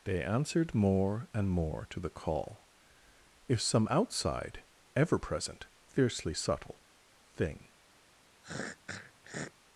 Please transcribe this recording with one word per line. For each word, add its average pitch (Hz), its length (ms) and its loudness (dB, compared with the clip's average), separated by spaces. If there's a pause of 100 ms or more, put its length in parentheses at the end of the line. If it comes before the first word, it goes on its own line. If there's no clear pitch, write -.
They 92 200 0
answered 147 500 0
more 98 600 4
and 101 160 0
more 80 420 0
to - 80 -6
the 87 100 -4
call - 580 -6 (800)
if 120 140 2
some 110 280 4
outside, 101 760 -2 (320)
ever 135 220 4
present, - 520 -6 (180)
fiercely 117 480 0
subtle - 480 -4 (480)
thing. - 400 -4 (2000)